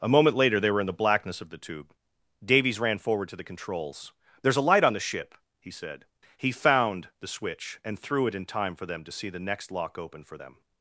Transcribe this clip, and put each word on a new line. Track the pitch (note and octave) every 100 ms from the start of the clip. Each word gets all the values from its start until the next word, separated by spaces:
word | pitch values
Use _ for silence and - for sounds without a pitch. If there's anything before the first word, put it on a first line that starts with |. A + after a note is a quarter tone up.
A | A2+
moment | C#3+ D#3
later | A#2+ C3 G#2
they | G#2
were | G2+
in | F#2+
the |
blackness | F2+ G#2+ G#2 F#2+ -
of | E2
the | E2
tube. | - D#2 D2 _ _ _ _ _
Davies | G2+ C3 C3 G#2+
ran | A2+ G#2+
forward | - G#2+ F#2+
to |
the | F2
controls. | F2 F2+ - F2+ D2+ - - _ _ _
"There's | C3+ C3
a |
light | C#3+ G3+
on | D3+
the | G2+
ship," | - F2 D2+ - _ _
he | -
said. | - E2 C2+ _ _ _ _
He | C3
found | B2 D#3 C3+ A2+ F#2 - _
the | F#2
switch | - G2 D#2+ - -
and | A2 G2+
threw | - C#3+
it | B2
in | G2
time | F#2 A2+ G2 E2+
for |
them | F2 E2
to | D2+
see | - G#2
the | F2
next | F#2+ G2+ -
lock | F#2 D#2+ -
open | D#2+ D2+
for | D2+
them. | D#2 C2+ C2 _ _